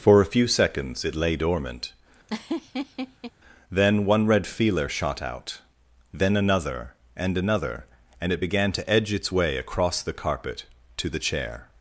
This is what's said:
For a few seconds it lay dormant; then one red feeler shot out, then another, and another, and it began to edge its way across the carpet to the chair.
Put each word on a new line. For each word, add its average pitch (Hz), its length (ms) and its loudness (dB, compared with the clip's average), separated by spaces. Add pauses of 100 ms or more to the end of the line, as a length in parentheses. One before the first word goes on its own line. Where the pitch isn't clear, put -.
For 101 180 10
a 98 120 4
few 120 160 2
seconds 73 580 -2
it 80 80 -2
lay 82 220 0
dormant; 71 580 -4 (1800)
then 101 360 2
one 107 180 4
red 107 220 2
feeler 87 420 0
shot - 320 -4
out, 64 380 -10 (520)
then 95 240 2
another, 80 600 0 (200)
and 90 220 -2
another, 90 480 -2 (340)
and 90 140 -2
it 82 80 -2
began 98 320 0
to - 180 -6
edge 107 240 2
its 98 200 -4
way 85 260 2
across 87 460 -2
the 76 100 -6
carpet - 540 -6 (300)
to 82 120 -4
the 71 160 -6
chair. 62 440 -6 (120)